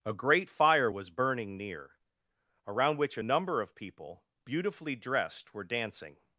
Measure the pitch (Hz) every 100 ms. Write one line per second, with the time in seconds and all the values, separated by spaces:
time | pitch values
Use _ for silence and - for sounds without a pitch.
0 | 107 104 131 170 190 - 151 156 120 98
1 | 90 85 131 123 101 98 101 80 69 _
2 | _ _ _ _ _ _ - 104 139 147
3 | 143 - 110 147 190 139 101 - 98 -
4 | 76 90 _ _ - 151 190 - 156 127
5 | 127 131 90 - - 107 92 120 110 -
6 | 78 71 _